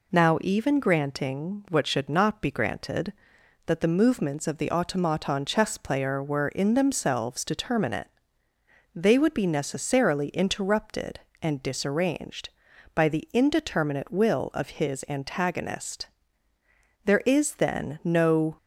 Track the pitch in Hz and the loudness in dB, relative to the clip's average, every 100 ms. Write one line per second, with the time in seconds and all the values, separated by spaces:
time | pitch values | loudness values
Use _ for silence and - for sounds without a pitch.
0 | _ 180 165 160 180 202 285 285 220 165 | _ 4 6 4 0 0 2 2 4 2
1 | 139 - 135 139 165 208 - 156 - 147 | 2 -4 -6 -4 -8 -10 -2 0 0 -2
2 | 135 156 214 - 147 - 104 - - - | 0 2 2 0 -6 -2 -4 -4 -6 -4
3 | 180 - _ _ _ _ - 165 165 170 | -4 -10 _ _ _ _ -4 0 2 4
4 | 240 247 147 143 - 151 147 165 175 190 | 4 2 -4 -4 -6 -4 -2 -2 -2 -2
5 | 175 156 - 139 143 - 214 - - 135 | 0 -2 -2 -4 0 0 0 -4 -4 -2
6 | 135 139 143 147 147 - 196 247 277 262 | -2 -4 -2 -2 -2 0 2 4 2 0
7 | 151 120 117 - - 160 - 240 139 101 | 0 0 -2 -6 -6 -6 -2 -2 0 -4
8 | - _ _ _ _ _ _ _ _ 175 | -8 _ _ _ _ _ _ _ _ 0
9 | 185 254 311 247 185 147 143 - - 254 | 4 4 4 2 0 0 -4 -8 0 2
10 | 214 143 147 - 190 - 190 214 - - | 2 0 -2 0 0 0 0 -2 -2 -8
11 | - - _ _ 165 143 135 135 143 147 | -8 -12 _ _ -4 -2 -4 -4 -4 -2
12 | 180 - - - - _ _ - - - | -2 -4 -10 -14 -16 _ _ -20 -6 2
13 | 156 151 - 233 277 320 - 175 151 139 | 2 2 0 2 4 2 0 -2 0 -2
14 | - 180 226 139 - - - - 147 139 | -4 0 2 2 -2 -6 -8 -4 -4 -4
15 | - 143 135 - 180 - 95 - - - | -6 -6 -6 -4 -4 -4 -8 -10 -10 -12
16 | - _ _ _ _ _ _ _ _ _ | -16 _ _ _ _ _ _ _ _ _
17 | 196 202 - 277 294 - 151 - 139 151 | 2 2 4 2 2 0 -2 0 -6 -6
18 | 175 170 165 160 160 156 | 0 4 4 4 0 -4